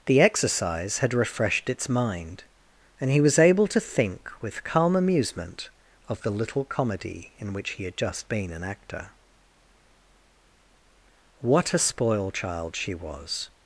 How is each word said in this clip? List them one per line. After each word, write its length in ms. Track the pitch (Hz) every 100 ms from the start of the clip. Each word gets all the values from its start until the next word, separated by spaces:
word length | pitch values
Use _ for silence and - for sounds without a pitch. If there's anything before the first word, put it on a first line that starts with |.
| -
The 120 | 135
exercise 760 | 190 - 113 - 90 82 95 -
had 160 | 131
refreshed 560 | 120 117 - 107 - -
its 180 | 127 -
mind, 560 | 123 120 90 82 87 - _ _ _ _ _
and 120 | 135
he 100 | 143
was 160 | 147 151
able 300 | 170 185 208
to 120 | 220
think 500 | - - 107 90 - -
with 220 | 110 -
calm 320 | - 160 170
amusement 760 | 185 185 175 113 - 82 - - _ _ _ -
of 140 | 110
the 100 | 110
little 340 | 101 113 139
comedy 680 | 135 - 127 95 - 90 85 _
in 160 | 104
which 180 | 98 -
he 120 | -
had 120 | 92
just 320 | - 113 - -
been 240 | 110 92
an 120 | 82
actor. 480 | 90 101 - - - _ _ _ _ _ _ _ _ _ _ _ _ _ _ _ _ _ _ _ _ _ _ _
What 340 | 120 151 -
a 60 | 170
spoil 520 | - - 117 107 95
child 440 | - 95 85 82
she 200 | - -
was! 560 | 87 78 71 76 - - _